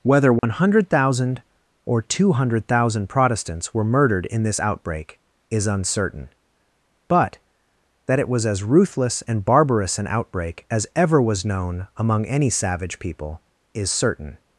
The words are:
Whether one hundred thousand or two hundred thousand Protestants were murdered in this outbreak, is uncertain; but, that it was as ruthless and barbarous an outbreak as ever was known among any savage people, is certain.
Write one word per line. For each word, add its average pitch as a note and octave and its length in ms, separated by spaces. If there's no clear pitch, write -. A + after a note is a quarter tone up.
Whether C3+ 300
one A#2+ 160
hundred G3+ 400
thousand C3 540
or A#2 160
two F#3+ 320
hundred A#2+ 340
thousand A2+ 400
Protestants A2+ 680
were A2 100
murdered A2 420
in A2+ 180
this A2 160
outbreak, E2 640
is G#2+ 160
uncertain; F#2+ 640
but, D#3+ 300
that C3 140
it A2+ 80
was A#2 180
as G2+ 180
ruthless C3 580
and A2 240
barbarous A#2+ 520
an G2+ 100
outbreak F2+ 640
as A2 260
ever D#3+ 260
was G#2+ 240
known F#2 500
among A2 300
any C#3 240
savage F2+ 480
people, D#2 420
is G2+ 180
certain. E2 460